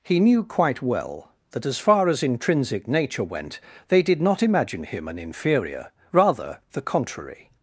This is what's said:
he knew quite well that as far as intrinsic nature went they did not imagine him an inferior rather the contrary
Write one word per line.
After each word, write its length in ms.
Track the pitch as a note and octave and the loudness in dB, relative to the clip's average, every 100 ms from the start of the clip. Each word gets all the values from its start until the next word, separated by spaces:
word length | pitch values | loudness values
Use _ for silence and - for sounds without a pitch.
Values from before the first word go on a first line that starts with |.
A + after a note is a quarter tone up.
he 160 | - F3 | 0 2
knew 240 | A3 A#3+ | 4 4
quite 380 | - - D#3+ B2 | 0 0 0 0
well 500 | B2+ G2+ C2 D2+ - _ _ | -2 -2 -4 -12 -16 _ _
that 140 | B2 | -6
as 140 | B2+ B2+ | -4 0
far 300 | - G#3 F3+ | 4 4 4
as 140 | D3 | 2
intrinsic 640 | C#3+ A#2+ - D#3 B2+ G2+ - | -2 0 0 0 0 -4 -2
nature 360 | D3+ C#3+ - | -2 -2 -4
went 360 | F#2 E2 D2 - - - _ | -6 -6 -10 -16 -20 -20 _
they 120 | F#3 | 2
did 200 | F3 E3 | 4 2
not 200 | F3+ F#3+ | 2 2
imagine 420 | A3+ F#3+ B2 E2+ | 2 2 0 -6
him 240 | D#2 F2 D#2+ | -8 -8 -8
an 120 | E2+ | -10
inferior 720 | E2 - D3+ D3 E2 C2+ A#1+ _ _ | -10 -6 0 0 0 -8 -12 _ _
rather 480 | F3 G3 A2 C#2+ - _ | 4 4 2 -8 -12 _
the 80 | - | -10
contrary 720 | - E3+ - - C#2 - _ _ | -2 -2 -2 -10 -14 -18 _ _